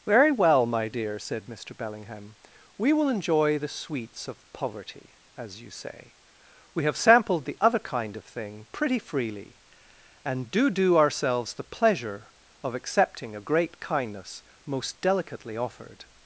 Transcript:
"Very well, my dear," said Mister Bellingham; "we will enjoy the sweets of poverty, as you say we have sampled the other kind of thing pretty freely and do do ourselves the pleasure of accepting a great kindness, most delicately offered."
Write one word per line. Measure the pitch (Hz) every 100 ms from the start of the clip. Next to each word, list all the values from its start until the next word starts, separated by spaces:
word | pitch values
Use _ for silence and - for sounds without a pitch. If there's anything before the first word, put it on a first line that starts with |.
"Very | - 214 302
well, | 254 170 143
my | 120 117 110
dear," | 117 107 104
said | - 117 104
Mister | 113 -
Bellingham; | - 113 107 107 107 104 - - - -
"we | - 247
will | 311 285
enjoy | 226 175 156 151 151
the | 143
sweets | - - 143 113 - -
of | 117 _
poverty, | - 131 104 92 - - _ _ -
as | 113 98
you | 117
say | - - - - _ _ _ - - -
we | 170
have | 151 143
sampled | 226 233 214 170
the | 139 -
other | 220 226
kind | - 127 110 104
of |
thing | - 123 104 107 110
pretty | - 294 247
freely | - 143 117 101 - - _ - - - - _
and | 143 127 120
do | 202 269
do | 190 185 170
ourselves | 147 - 135 123 113
the | -
pleasure | - - 226 165 117 101 107 _ _ _
of | 131
accepting | 120 - - 185 - 120
a | 107 101
great | 156 170 -
kindness, | - 151 117 101 - - - -
most | - 135 - -
delicately | 185 190 165 127 117
offered." | 110 120 - - 101 - _